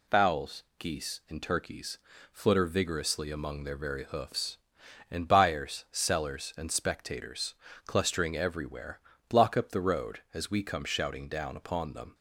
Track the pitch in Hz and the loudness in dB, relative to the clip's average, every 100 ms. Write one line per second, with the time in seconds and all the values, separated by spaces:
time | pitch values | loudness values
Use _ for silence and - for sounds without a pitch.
0 | _ 101 98 76 71 - _ _ 87 69 | _ 6 6 4 -4 -12 _ _ -6 -6
1 | - - _ 78 - 85 - - - - | -6 -10 _ -10 -2 -2 -2 -12 -10 -12
2 | _ - - - 110 98 87 90 87 78 | _ -20 -20 0 4 6 4 2 0 -2
3 | 73 - 76 76 76 73 71 71 73 69 | -2 -2 -4 -4 -4 -6 -6 -6 -4 -6
4 | 67 78 67 - - - _ _ - - | -6 -8 -6 -6 -6 -10 _ _ -20 -20
5 | - 87 82 98 90 76 69 - - - | -8 -6 6 8 8 4 -6 -10 -8 -2
6 | - 85 76 69 - - 80 - 95 82 | 0 2 0 -6 -10 -8 -4 -2 0 -4
7 | - 69 - - - - - - - 101 | -8 -10 -10 -8 -8 -8 -20 -18 0 0
8 | - - 82 78 90 82 65 64 71 - | 2 0 -2 0 -2 -2 -8 -10 -12 -14
9 | - _ _ 117 113 127 - 98 90 80 | -20 _ _ 6 6 4 -2 0 2 0
10 | 57 52 _ 82 - 104 101 80 73 - | -2 -10 _ -8 -2 -2 -2 -6 -4 -2
11 | 76 58 71 78 71 - - 85 78 - | -2 -4 -6 -6 -6 -10 -4 -4 -4 -8
12 | - - | -14 -16